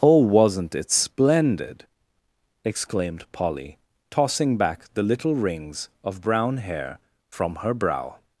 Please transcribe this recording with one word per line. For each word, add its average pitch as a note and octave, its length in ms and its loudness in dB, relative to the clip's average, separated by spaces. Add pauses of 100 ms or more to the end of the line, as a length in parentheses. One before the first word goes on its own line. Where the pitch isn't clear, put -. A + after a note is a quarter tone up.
"Oh, D#3 160 8
wasn't G2+ 560 4
it - 180 -6
splendid!" C3+ 920 0 (800)
exclaimed F2+ 680 -6
Polly, D2 460 -6 (320)
tossing C#3 480 0
back F2 360 -2
the G#2 100 -2
little B2 320 0
rings E2 540 -6 (140)
of G2 180 -8
brown A2+ 360 -2
hair D#2+ 420 -10 (300)
from E2+ 280 -6
her A#2 160 -4
brow. D2+ 440 -4 (240)